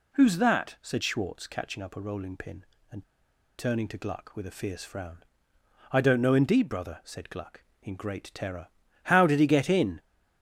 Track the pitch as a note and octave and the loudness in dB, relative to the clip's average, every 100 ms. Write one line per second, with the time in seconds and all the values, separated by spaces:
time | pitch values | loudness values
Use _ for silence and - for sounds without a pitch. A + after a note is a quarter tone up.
0 | _ - B3+ E3+ A#3+ C#3+ - - - A#2+ | _ 4 4 6 2 2 -2 -16 -6 -4
1 | - - F2+ - - - - - F#2 - | -2 -4 -6 -8 -10 -10 -8 -10 -10 -10
2 | G2+ G#2 F#2+ F#2 - F2+ _ _ _ G#2 | -8 -8 -8 -10 -14 -16 _ _ _ -18
3 | _ _ _ _ _ - B2+ A#2 G#2+ G2+ | _ _ _ _ _ -8 -4 -4 -6 -8
4 | G#2 - - A2 F#2 - G#2 F2+ - G2+ | -10 -10 -12 -14 -12 -10 -10 -10 -12 -12
5 | F2 E2 _ _ _ _ _ _ _ C3 | -12 -14 _ _ _ _ _ _ _ 2
6 | C3 B2+ B2+ C3+ C3+ F3+ - F#2 F2+ - | 4 4 6 4 6 4 2 -4 -8 -14
7 | - - - F2+ D#2+ - _ _ A2 F#2+ | -14 -16 -12 -12 -12 -20 _ _ -12 -8
8 | G#2 F#2+ - - G2+ F2+ - _ _ _ | -8 -8 -12 -8 -8 -8 -14 _ _ _
9 | - F3+ F3 D3 D3 D3 C3+ F#3 A2+ D#2+ | 2 4 6 4 4 4 4 2 2 -2
10 | _ _ _ _ | _ _ _ _